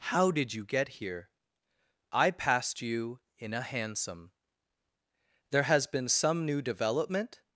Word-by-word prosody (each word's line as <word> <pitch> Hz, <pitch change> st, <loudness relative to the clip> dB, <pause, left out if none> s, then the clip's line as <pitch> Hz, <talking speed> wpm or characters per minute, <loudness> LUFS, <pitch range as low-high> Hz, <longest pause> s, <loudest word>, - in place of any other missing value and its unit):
"How 185 Hz, +2 st, +4 dB
did 145 Hz, -9 st, 0 dB
you 110 Hz, -1 st, -6 dB
get 135 Hz, +4 st, -1 dB
here?" 90 Hz, -5 st, -8 dB, 0.8 s
"I -, -, +5 dB
passed 125 Hz, 0 st, +1 dB
you 115 Hz, +1 st, -4 dB, 0.2 s
in 115 Hz, -2 st, -9 dB
a 120 Hz, -, -2 dB
hansom." 110 Hz, -8 st, -5 dB, 1.2 s
"There 140 Hz, +2 st, +3 dB
has 150 Hz, -3 st, +6 dB
been 135 Hz, -3 st, -4 dB
some 160 Hz, +5 st, +4 dB
new 145 Hz, -2 st, -1 dB
development?" 150 Hz, -, -2 dB
125 Hz, 135 wpm, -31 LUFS, 110-145 Hz, 1.2 s, has